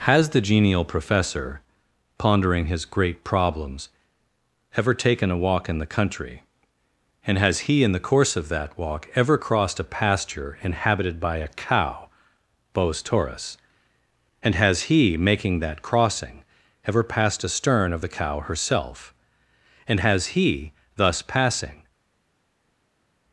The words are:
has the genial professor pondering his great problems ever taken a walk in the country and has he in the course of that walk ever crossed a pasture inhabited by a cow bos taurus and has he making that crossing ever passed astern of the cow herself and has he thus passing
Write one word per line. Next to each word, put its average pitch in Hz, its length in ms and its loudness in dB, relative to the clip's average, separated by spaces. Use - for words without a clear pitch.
has 151 240 4
the 139 120 4
genial 101 420 4
professor 80 760 -2
pondering 92 480 2
his 82 200 -4
great 87 380 -2
problems 78 680 -2
ever 120 200 2
taken 120 340 0
a 90 80 0
walk 90 320 0
in 85 80 -2
the 78 80 -4
country 76 560 -4
and 98 100 2
has 95 320 2
he 143 140 4
in 107 80 4
the 90 80 0
course - 360 2
of 78 140 -4
that 76 300 -4
walk 78 340 -6
ever 127 240 2
crossed 101 420 0
a 95 40 -4
pasture 82 800 -2
inhabited 92 560 -2
by 82 180 -2
a 78 120 -6
cow - 600 -2
bos 87 300 0
taurus - 540 -2
and 104 140 2
has 92 340 2
he 123 280 4
making 92 420 2
that 78 240 -6
crossing - 600 -2
ever 110 160 2
passed 110 400 0
astern 95 500 0
of 82 80 -4
the 87 160 -8
cow 73 240 -4
herself 78 760 -4
and 107 140 2
has 98 300 2
he 80 380 0
thus 92 240 2
passing - 640 -4